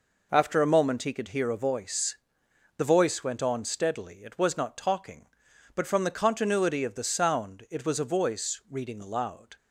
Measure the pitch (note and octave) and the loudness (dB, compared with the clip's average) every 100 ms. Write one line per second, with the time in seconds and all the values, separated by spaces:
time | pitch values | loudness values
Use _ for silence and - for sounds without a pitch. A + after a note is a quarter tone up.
0 | _ _ _ D3 D3 D#3+ D3+ D#3+ C#3 B2 | _ _ _ 2 4 2 6 4 4 -2
1 | C#3+ C3 A#2 C#3 A#2+ A2 C3+ B2+ F#2+ - | -4 -6 -6 -2 -2 0 -2 -2 -4 -4
2 | - - _ _ _ _ _ - C3+ E3+ | -4 -8 _ _ _ _ _ -6 4 6
3 | E3+ - C3 A#2+ B2+ A#2+ G#2+ - D#3+ D#3 | 6 0 -6 -2 -2 -2 -4 0 0 -2
4 | F2+ F#2 G#2 - F3+ - B2 - F#3 F#3+ | -10 -16 -16 0 0 2 -6 -2 -2 -2
5 | - D#2 _ _ _ - - - E3+ G3 | -4 -18 _ _ _ -20 -10 -6 0 0
6 | F#3 - G#3+ A3 G#3 G3+ F3+ D3 B2+ A2 | 0 2 2 2 0 2 2 2 -2 -2
7 | - - E3+ C#3+ G2+ F#2+ - D#3 C3 C#3+ | -4 0 2 2 -4 -14 -8 -4 -2 -2
8 | C3 F#3 D#3 G#2 - - _ C3+ B2 G#2+ | 0 2 0 0 -6 -8 _ -8 -6 -10
9 | G2 A2+ A#2 D#2+ A#2 - _ | -4 -4 -4 -8 -20 -20 _